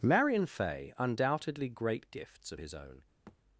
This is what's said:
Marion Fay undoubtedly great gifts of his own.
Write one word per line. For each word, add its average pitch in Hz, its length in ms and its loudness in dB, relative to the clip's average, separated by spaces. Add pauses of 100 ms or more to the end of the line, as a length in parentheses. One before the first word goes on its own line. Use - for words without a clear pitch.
Marion 208 440 4
Fay 73 520 -4
undoubtedly 135 680 0
great 113 420 -2
gifts - 420 -14
of 80 80 -10
his 78 180 -10
own. 67 260 -14 (580)